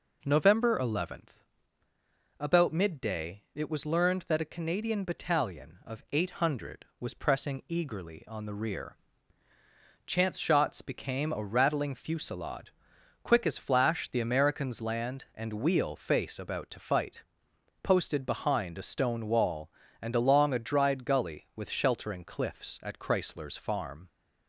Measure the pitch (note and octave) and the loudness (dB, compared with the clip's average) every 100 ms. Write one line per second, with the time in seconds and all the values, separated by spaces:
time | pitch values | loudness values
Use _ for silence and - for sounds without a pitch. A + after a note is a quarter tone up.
0 | _ _ C#3 D3+ G3 A3 A#3 A3 B2 G#2 | _ _ 2 6 6 6 4 2 0 0
1 | E2+ - - - _ _ _ _ _ _ | -2 -8 -16 -20 _ _ _ _ _ _
2 | _ _ _ _ C#3+ F3 E3+ D#3+ G3+ D3+ | _ _ _ _ 4 6 6 4 0 0
3 | G#2+ F2+ D#2+ G2+ _ D3+ D3 D3+ D3+ E3 | -2 -2 -4 -8 _ -6 -2 -2 0 2
4 | F3+ F#3 - D#3 D#3 - E3 F#3 A3 G#3 | 2 0 0 -2 0 -4 -4 -2 -2 -2
5 | F#3 E3+ - E3+ G#2+ E2+ D#2+ F2 - A2+ | -2 -6 0 0 0 -4 -14 -16 -12 -12
6 | - D3 F3+ - E3 B2+ D2 - - _ | -2 -2 -2 0 0 0 -6 -12 -18 _
7 | B2 - - C3+ C#3+ C3+ _ E3+ D3+ G#2 | -6 -2 2 2 0 -6 _ -4 -2 -6
8 | E2 D#2+ - A2 G#2+ G#2 A2 E2 - - | -8 -12 -10 -8 -6 -4 -2 -2 -6 -14
9 | _ _ _ _ _ _ _ _ - _ | _ _ _ _ _ _ _ _ -20 _
10 | - F3+ F#3 - - D3 D3 - - - | -2 2 2 0 4 4 4 -2 -8 -8
11 | - C3 D3+ A2+ G#2 A#2 C#3 D3 C#3+ C3 | -4 -2 -2 -2 0 4 4 2 -2 -4
12 | - D#3+ - F2+ D#2+ A#1+ - _ _ _ | -6 -4 -4 -4 -6 -8 -12 _ _ _
13 | _ _ - A#3+ E3 - - B2+ C3+ E3+ | _ _ 2 2 2 -2 2 4 4 0
14 | - B2 A#2 B2+ C#3+ - C3+ A#2 A2 A#2 | -4 -2 0 2 2 0 -4 -2 -2 -2
15 | A#2+ C3 - - A2+ G#2+ C#3 F3+ E2+ D2+ | -4 -8 -14 -8 -6 0 2 2 0 -4
16 | - C#3 E2+ - F#2 F2+ D2+ - - C3+ | 0 0 0 -6 -4 -6 -6 -14 0 0
17 | F#2+ - _ _ _ _ _ _ - F#3 | 0 -10 _ _ _ _ _ _ 2 2
18 | - C#3+ B2+ A#2 D3 C3 F#2 E2+ - - | 4 -2 -2 -2 0 0 -2 -6 -6 -2
19 | B2+ A#2 A2 A#2 G2 D#2 D#2+ _ - _ | 0 0 0 2 2 0 -10 _ -20 _
20 | A#2 A#2 B2 C#3+ D3 B2+ A2+ C#3+ C#3 C3+ | -2 2 4 4 4 0 0 2 2 0
21 | B2+ C#3 F2 D#2 _ - G#2+ - C3+ A#2+ | 0 0 0 -8 _ -8 -6 0 2 2
22 | A2 F2+ F2 - A2+ - - - G#2 - | -2 -6 -8 -4 -4 -4 -12 -8 -10 -10
23 | - G#2+ - - D2+ - - G#2 D2 D2 | -2 0 0 -6 -8 -6 -4 -4 -4 -10
24 | F2+ _ _ _ | -16 _ _ _